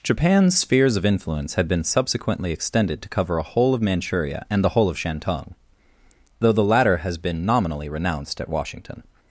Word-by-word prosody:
Japan's 180 - +4
spheres 130 -6 +4
of 100 - -2
influence 80 -7 -2
had 90 - +1
been 85 -1 -1
subsequently 85 +2 -1
extended 85 +1 -1
to - - -14
cover 90 -2 -2
a 80 - -2
whole 125 +2 +2
of 125 - -2
Manchuria 90 -6 -2
and 100 -1 +1
the 100 - +4
whole 110 0 +2
of 85 - -7
Shantung 80 -3 -5 0.9
though 115 -1 +5
the 110 0 +2
latter 110 -2 +4
has 90 -1 -6
been 85 0 -5
nominally 85 -11 0
renounced 75 -1 -5
at - - -9
Washington. - - -7
95 Hz, 180 wpm, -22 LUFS, 80-115 Hz, 0.9 s, though